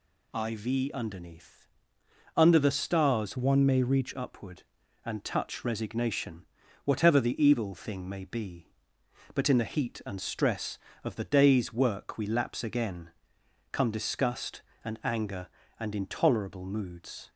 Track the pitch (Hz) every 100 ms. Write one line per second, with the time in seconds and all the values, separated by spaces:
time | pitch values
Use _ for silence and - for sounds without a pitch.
0 | _ _ _ 113 113 110 110 135 135 139
1 | 113 98 87 82 - _ _ _ _ _
2 | _ _ - - 160 165 139 143 - 170
3 | 147 117 107 127 127 139 139 131 123 135
4 | 131 - 127 - 95 90 _ _ _ _
5 | 117 107 - 170 - - 123 104 110 113
6 | 120 - - 82 - _ _ _ - 131
7 | 170 143 117 135 147 135 101 95 - 95
8 | 90 98 95 117 101 87 - _ _ _
9 | _ _ - - 127 127 110 156 123 -
10 | - 98 - - 135 101 - - - -
11 | 120 - 101 147 143 131 - 110 127 101
12 | - - 107 117 123 - 113 120 110 87
13 | 82 _ _ _ _ _ _ - 123 107
14 | - - 127 120 - - _ _ 113 110
15 | 131 117 104 95 90 _ _ _ 110 101
16 | 95 - 165 113 95 92 92 107 95 87
17 | - - -